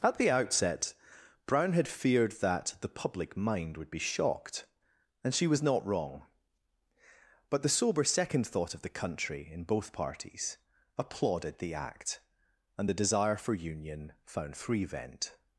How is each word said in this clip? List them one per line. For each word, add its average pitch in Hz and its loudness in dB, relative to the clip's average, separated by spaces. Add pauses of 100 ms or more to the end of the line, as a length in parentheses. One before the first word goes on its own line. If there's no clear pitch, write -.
At 233 2
the 233 4
outset 107 2 (520)
Brown 170 2
had 170 4
feared 120 4
that - 0
'the - -6
public - -4
mind 82 -2
would 80 -10
be 82 -6
shocked,' - -2 (580)
and 127 0
she 170 2
was 147 4
not 135 2
wrong. 76 -2 (1200)
But 143 2
the 147 2
sober 175 4
second 143 2
thought 87 -2
of 80 -10
the - -6
country 76 -6
in 85 -8
both 107 0
parties - -6 (400)
applauded 87 -2
the 85 -4
act, - -8 (560)
and 101 0
the 101 2
desire 104 2
for 113 -2
union 78 -6 (120)
found 76 -6
free 107 -2
vent. - -10 (180)